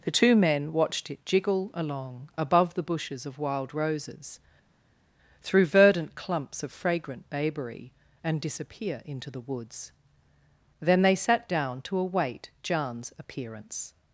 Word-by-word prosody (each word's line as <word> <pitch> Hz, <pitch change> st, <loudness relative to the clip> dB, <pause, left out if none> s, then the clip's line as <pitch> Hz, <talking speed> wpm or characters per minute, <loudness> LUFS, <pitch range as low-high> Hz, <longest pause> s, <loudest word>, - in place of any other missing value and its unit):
The 170 Hz, -, -3 dB
two 235 Hz, +8 st, +7 dB
men 155 Hz, -6 st, +3 dB
watched 160 Hz, -1 st, 0 dB
it 140 Hz, -, -12 dB
jiggle 190 Hz, +1 st, +2 dB
along 140 Hz, -4 st, -7 dB
above 175 Hz, +2 st, +4 dB
the 180 Hz, -, -2 dB
bushes 150 Hz, -6 st, -5 dB
of 135 Hz, -1 st, -11 dB
wild 140 Hz, -2 st, -3 dB
roses, 155 Hz, -, -5 dB, 1.0 s
through 190 Hz, 0 st, +5 dB
verdant 190 Hz, -1 st, +7 dB
clumps 160 Hz, -8 st, -5 dB
of 145 Hz, -, -6 dB
fragrant 170 Hz, -7 st, -4 dB
bayberry, 145 Hz, -4 st, -5 dB, 0.3 s
and 160 Hz, -2 st, -2 dB
disappear 155 Hz, -, -6 dB
into 140 Hz, -1 st, -9 dB
the 130 Hz, -1 st, -10 dB
woods. 120 Hz, -2 st, -9 dB, 0.9 s
Then 180 Hz, +3 st, +4 dB
they 190 Hz, 0 st, +6 dB
sat 235 Hz, +4 st, +2 dB
down 140 Hz, -7 st, -2 dB
to 195 Hz, -, -5 dB
await 185 Hz, -8 st, -2 dB
Jan's 130 Hz, -9 st, -3 dB
appearance. 115 Hz, -8 st, -9 dB
155 Hz, 135 wpm, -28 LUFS, 135-180 Hz, 1.0 s, two